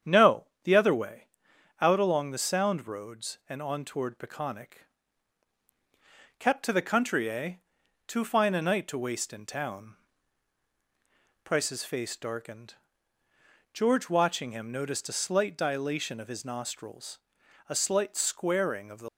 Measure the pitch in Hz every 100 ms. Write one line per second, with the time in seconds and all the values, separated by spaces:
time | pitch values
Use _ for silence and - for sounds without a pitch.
0 | - 190 214 110 _ _ - 196 208 127
1 | 101 113 _ _ _ _ _ _ 160 190
2 | 196 156 143 131 - 185 202 175 110 101
3 | 107 113 - - _ 135 147 147 139 147
4 | 127 117 123 - 147 107 123 - _ _
5 | _ _ _ _ _ _ _ _ _ _
6 | _ - - _ - 277 - 185 175 226
7 | 247 151 113 113 160 180 _ _ _ _
8 | - 233 226 226 208 180 160 202 - 135
9 | 123 117 - 110 107 139 143 98 110 110
10 | _ _ _ _ _ _ _ _ _ _
11 | _ _ _ _ - 156 - 127 - 131
12 | 113 - 120 117 113 110 117 - _ _
13 | _ _ _ _ _ _ _ - 220 254
14 | - 170 170 - 131 113 113 127 139 139
15 | - - - 185 208 170 156 139 139 151
16 | - 117 107 113 127 120 117 - 110 -
17 | - - _ _ _ - - 151 - 196
18 | 202 - - - 175 185 185 104 104 107
19 | 117